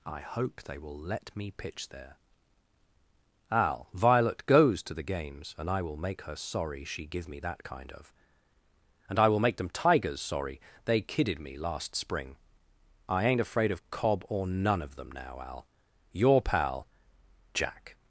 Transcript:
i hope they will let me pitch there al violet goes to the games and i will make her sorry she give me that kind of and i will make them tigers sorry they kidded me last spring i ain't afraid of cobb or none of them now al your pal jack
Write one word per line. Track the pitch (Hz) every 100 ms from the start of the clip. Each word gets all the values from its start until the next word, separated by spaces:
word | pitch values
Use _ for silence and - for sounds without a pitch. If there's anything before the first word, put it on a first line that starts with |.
i | 82 76
hope | 69 117 123 -
they | - 71
will | 76 73
let | 80 107 -
me | 104 101
pitch | - 90 - -
there | 69 65 - _ _ _ _ _ _ _ _ _ _ _ _ _
al | 113 87 60 -
violet | 92 117 123 117 -
goes | - 139 147 90
to | -
the | 80
games | 76 92 76 71 76 -
and | 82
i | 95
will | 85 73
make | 92 95
her | -
sorry | 73 - 107 80 71
she | 69 -
give | 76 87 78
me | 71
that | 82 -
kind | - 67 67
of | - - _ _ _ _ _ _ _ _ _ -
and | 98
i | 110
will | 104
make | 120 -
them | 92
tigers | - 170 165 92 71
sorry | - 73 69 67 - -
they | - 113
kidded | - - 123 76
me | 73 67
last | 85 76 -
spring | - - 85 67 67 _ _ _ _ _ _ -
i | 92
ain't | 113 127
afraid | 110 117 110
of | 90 _
cobb | - 113 101 -
or | 104 92
none | 95 101 95
of | 73
them | 69 65
now | 65 65 64
al | 64 65 - _ _ _ _
your | 90 123 135
pal | - 87 71 65 - _ _ _ _ _ _
jack | - 67 - - - _